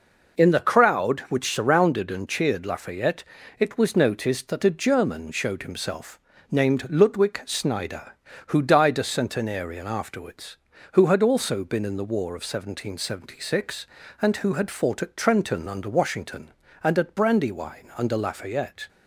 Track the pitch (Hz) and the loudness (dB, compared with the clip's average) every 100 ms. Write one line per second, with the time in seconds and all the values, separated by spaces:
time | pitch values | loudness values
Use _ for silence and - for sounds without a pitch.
0 | _ _ _ - 170 151 - 233 226 127 | _ _ _ 4 6 6 4 6 6 4
1 | 98 135 - 131 - - 117 160 180 113 | 0 -2 -2 -4 -2 -2 4 6 4 2
2 | 92 95 98 - 160 95 95 85 - 90 | -4 -6 -6 -2 0 0 -4 -8 -8 -2
3 | 131 180 - - - - 220 - 220 185 | -2 -2 -14 -20 -20 -4 -2 2 2 4
4 | 131 104 131 131 - 160 196 160 254 269 | 4 2 -2 -4 -6 0 0 2 0 2
5 | 196 80 80 - 113 95 - 90 - 78 | 0 -4 -8 -4 -4 -4 -8 -8 -8 -8
6 | - - _ _ _ 139 135 135 - 160 | -14 -20 _ _ _ 2 2 2 0 4
7 | 214 196 202 - - - 151 107 85 - | 4 6 0 0 -8 -4 -2 -2 -4 -8
8 | - - - - - 151 135 156 156 135 | -14 -20 -20 -20 -2 0 6 6 6 0
9 | - - 117 - 110 98 87 87 92 110 | -4 -2 -2 -2 -4 -4 -6 -8 -6 -6
10 | 92 95 - - - - _ - - - | -8 -12 -16 -16 -20 -20 _ -20 2 4
11 | 165 190 214 262 - 104 90 117 101 98 | 6 6 4 2 0 -4 -2 -4 -2 -6
12 | 101 110 87 87 - 107 98 95 107 92 | -4 -4 -4 -8 -8 -8 -8 -10 -10 -8
13 | - 98 - - - 175 - - - - | -8 -8 -10 -14 -4 -4 -4 -14 -16 -20
14 | - - 214 208 202 151 202 - 131 - | -20 -2 0 0 -2 -2 -4 0 -2 0
15 | - - - 220 - 95 82 98 101 135 | -6 0 2 2 0 -4 -4 -8 -2 0
16 | 165 110 - 80 - _ _ - 156 165 | 0 -6 -10 -14 -16 _ _ -4 0 0
17 | 170 - 220 226 131 87 78 - - - | -2 0 2 2 0 -4 -10 -12 -14 -4
18 | 120 110 101 - 98 127 123 - - _ | -2 0 -2 -6 -6 -6 -6 -10 -18 _